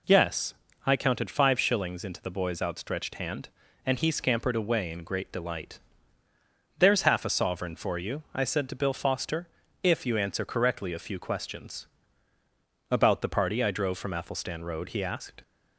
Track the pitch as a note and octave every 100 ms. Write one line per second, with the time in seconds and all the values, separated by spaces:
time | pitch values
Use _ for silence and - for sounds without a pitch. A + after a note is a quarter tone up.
0 | - F#3+ F2+ - - - _ _ - C3+
1 | C#3 A#2+ G2 - C3+ B2+ - A2+ F2+ F2+
2 | G2 F2 F#2+ F#2+ F#2 F2 F2+ E2+ - F2
3 | - - E2+ F2+ - _ _ _ - B2+
4 | D#3+ - - A#2 B2+ A#2 G#2 A2+ F2 E2+
5 | D#2+ F#2 - F#2+ E2+ E2 - - _ _
6 | _ _ _ _ _ _ _ _ F#3 G#3
7 | D3+ A2+ G#2 - G2 F2+ F2+ E2 G2+ F2
8 | F#2+ D3 - - C3 D3+ C3+ C3 C#3 C3
9 | C3+ C3 - D#3+ F3 _ _ _ F3+ D#3+
10 | B2 A2 G2+ - G#2 A#2+ B2 - F#2 E2
11 | - F#2 - G2+ - E2+ - - - _
12 | _ _ _ _ _ _ _ _ _ B2
13 | A#2 G2+ - - F2+ A2 A2+ G2 G2 F#2
14 | G2 F2 - F#2 - E2+ E2+ E2 F2 G#2
15 | F#2 A#2+ - - - _ _